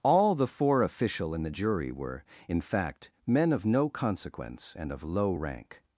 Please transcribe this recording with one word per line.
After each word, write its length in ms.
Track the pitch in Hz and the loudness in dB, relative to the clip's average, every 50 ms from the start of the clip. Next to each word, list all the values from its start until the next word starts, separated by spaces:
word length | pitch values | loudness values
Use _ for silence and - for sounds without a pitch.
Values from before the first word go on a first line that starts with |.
| - | 4
All 300 | 135 156 185 208 214 185 | 6 6 6 6 4 4
the 140 | 139 131 | 2 2
four 340 | 120 - - 143 143 139 131 | 0 2 0 2 4 4 4
official 540 | 113 - - - 123 107 - - 92 80 80 | 2 2 2 0 -2 -2 0 -2 -4 -2 -2
in 80 | 82 80 | -2 -2
the 80 | 78 | -4
jury 420 | 76 80 101 110 107 87 71 64 | -4 -2 -2 0 0 0 -2 -4
were, 320 | 64 67 69 64 64 - - _ - - - - | -6 -6 -8 -8 -8 -10 -14 _ -20 -20 -6 -2
in 100 | 87 85 | -2 -2
fact, 520 | - - - 101 90 76 - _ - - _ _ _ | 0 0 -2 -2 -2 -2 -6 _ -20 -20 _ _ _
men 280 | - 120 143 165 170 151 | 2 2 4 4 4 2
of 100 | 104 90 | 2 2
no 240 | 107 113 135 147 | 2 2 2 2
consequence 880 | 151 - - 139 110 95 - - 76 - - 64 57 62 - - - - | 0 -2 -2 -2 -2 -2 -2 -6 -10 -10 -8 -10 -10 -10 -12 -14 -14 -10
and 140 | - 82 71 | -8 -6 -6
of 120 | 71 69 78 | -6 -6 -6
low 300 | 78 87 101 101 98 | -4 0 0 0 0
rank. 520 | 90 78 76 73 65 57 55 _ - - _ _ _ | 0 -2 -2 -4 -6 -8 -12 _ -20 -20 _ _ _